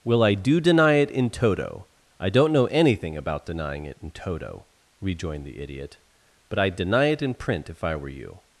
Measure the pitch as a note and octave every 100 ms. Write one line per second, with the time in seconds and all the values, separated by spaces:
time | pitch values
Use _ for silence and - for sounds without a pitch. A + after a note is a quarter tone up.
0 | A#2 A#2 G#2+ G2+ F#2+ E3 E3 E3 D#3 D3
1 | C#3+ - A#2+ - A#2 F#2 G1+ G1+ - _
2 | _ _ F#2+ A2+ D#3 D3+ B2 C#3 D#3+ G#2
3 | E2+ D#2 C#2+ D2 - E2 D2+ C#2+ D2 -
4 | D#2+ - - D#2+ - G1+ - _ _ _
5 | G2 E2+ E2+ D2+ C#2+ A1+ C#2 C2+ C#2 -
6 | _ _ _ _ _ - G2 F2+ F2+ A#2
7 | D3 D3+ C#3 A#2+ - F2+ C#2+ D#2+ E2+ D#2
8 | C#2 C#2 G1+ B1 _ _